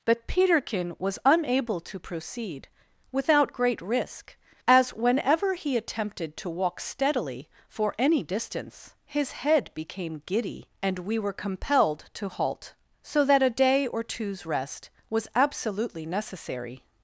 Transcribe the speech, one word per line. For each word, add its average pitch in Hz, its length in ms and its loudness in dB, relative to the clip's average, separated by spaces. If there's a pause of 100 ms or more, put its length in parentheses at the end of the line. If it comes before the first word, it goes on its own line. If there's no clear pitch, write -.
But 233 220 0
Peterkin 269 680 2
was 190 280 -4
unable 254 560 2
to - 180 -10
proceed 170 680 -8 (420)
without 269 400 4
great 247 300 0
risk, 208 540 -4 (300)
as 254 280 6
whenever 277 600 2
he 285 220 -2
attempted 202 600 -4
to - 140 -6
walk 175 300 -2
steadily 170 680 -2 (200)
for 214 300 -2
any 277 260 4
distance - 680 -6 (120)
his 285 260 -2
head 285 420 0
became 160 520 -6
giddy, 185 400 -4 (160)
and 185 180 0
we 208 200 -2
were 202 140 -2
compelled 196 720 0 (100)
to 196 140 -6
halt, - 440 -4 (300)
so 294 200 2
that 269 200 6
a 262 60 4
day 269 380 2
or 226 160 -4
two's 202 420 -6
rest 143 440 -4 (200)
was 220 260 -2
absolutely 214 720 -2
necessary. 135 760 -6 (220)